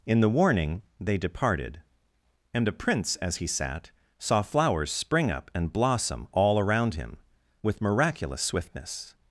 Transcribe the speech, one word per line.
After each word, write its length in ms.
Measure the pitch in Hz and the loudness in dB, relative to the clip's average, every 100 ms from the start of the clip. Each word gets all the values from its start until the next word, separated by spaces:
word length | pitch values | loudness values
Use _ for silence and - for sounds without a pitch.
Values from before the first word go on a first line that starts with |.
In 160 | - 113 | 2 4
the 80 | 107 | 6
warning 520 | 127 185 104 76 87 _ _ | 6 4 4 0 -2 _ _
they 180 | 95 101 | -2 -2
departed, 640 | 87 - 127 80 60 78 _ _ _ _ _ _ _ | -2 -2 0 0 -4 -12 _ _ _ _ _ _ _
and 140 | 233 214 | -2 0
a 40 | |
Prince 440 | 214 - 226 - - | -2 -2 -2 -2 -4
as 200 | 90 - | -4 -4
he 100 | - | -4
sat, 440 | - 67 73 - _ _ _ | -4 -6 -8 -14 _ _ _
saw 240 | - 110 | 0 0
flowers 500 | - 147 160 85 73 | 2 0 2 0 -2
spring 400 | - - 160 143 | -4 0 0 2
up 180 | 67 - | -2 -4
and 200 | 87 82 | -4 -2
blossom 540 | 101 127 120 - 60 - | 0 0 0 -2 -6 -4
all 280 | 92 101 104 | 2 4 4
around 360 | 101 110 117 | 2 2 0
him 220 | 78 58 - _ _ _ _ | -4 -10 -14 _ _ _ _
with 180 | 107 98 | -4 0
miraculous 600 | 104 104 160 143 71 67 | 0 2 0 -2 -8 -4
swiftness. 720 | - 90 - - - - - _ _ | -2 -2 -4 -14 -12 -12 -14 _ _